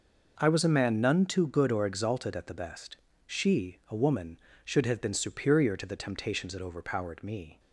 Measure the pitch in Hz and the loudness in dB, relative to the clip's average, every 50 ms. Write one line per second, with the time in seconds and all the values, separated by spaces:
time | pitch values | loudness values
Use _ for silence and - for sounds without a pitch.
0 | _ _ _ _ _ _ _ - 151 156 160 160 165 170 156 143 127 120 110 110 | _ _ _ _ _ _ _ 2 2 4 4 4 4 4 4 4 4 4 2 4
1 | 117 127 147 175 190 185 - 196 175 139 - 147 139 127 117 104 104 101 95 95 | 4 4 4 4 2 2 2 0 0 2 2 2 2 2 2 0 0 0 -2 -2
2 | 110 110 123 127 - 110 92 90 - - 90 92 87 82 - - - - - _ | 0 0 0 0 -2 -6 -6 -6 -8 -8 -10 -10 -10 -10 -10 -16 -18 -20 -20 _
3 | _ _ _ _ _ - - - - 196 196 127 92 90 90 _ _ - 110 107 | _ _ _ _ _ -10 -6 0 2 2 2 2 0 -4 -10 _ _ -8 -2 2
4 | 127 156 143 101 85 82 82 _ _ - - - _ - - 151 123 117 123 104 | 2 2 2 0 -4 -10 -14 _ _ -20 -20 -20 _ 0 2 2 2 2 -2 -2
5 | - 107 98 - - 104 - - - 139 147 160 147 110 95 - - 92 101 - | -2 -4 -2 -2 -4 -6 -8 -2 2 4 4 4 4 2 0 -2 -6 -10 -8 -8
6 | - 104 95 - - 110 98 - - 92 92 92 92 90 82 85 - - - 95 | -6 -8 -8 -6 -4 -4 -4 -4 -6 -6 -8 -8 -8 -8 -10 -10 -8 -4 -4 -4
7 | 90 87 80 - - 98 110 104 82 78 - _ _ _ | -4 -6 -10 -10 -8 -8 -8 -8 -10 -14 -18 _ _ _